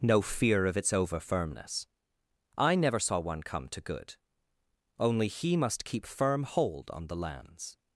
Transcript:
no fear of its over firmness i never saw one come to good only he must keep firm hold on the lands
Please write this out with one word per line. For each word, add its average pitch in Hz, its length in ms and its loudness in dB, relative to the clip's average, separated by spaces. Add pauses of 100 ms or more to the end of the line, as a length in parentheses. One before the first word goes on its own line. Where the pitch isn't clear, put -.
no 110 200 6
fear 104 420 4
of 92 120 2
its - 160 0
over 90 260 2
firmness - 680 -4 (720)
i 156 160 4
never 147 260 4
saw 95 200 0
one 80 240 -4
come 67 260 -6
to - 120 -10
good 55 340 -8 (840)
only 117 280 4
he 170 280 0
must 143 300 0
keep 110 220 -6
firm 139 340 0
hold 107 480 -2
on 82 160 -8
the 82 100 -8
lands 82 600 -8 (180)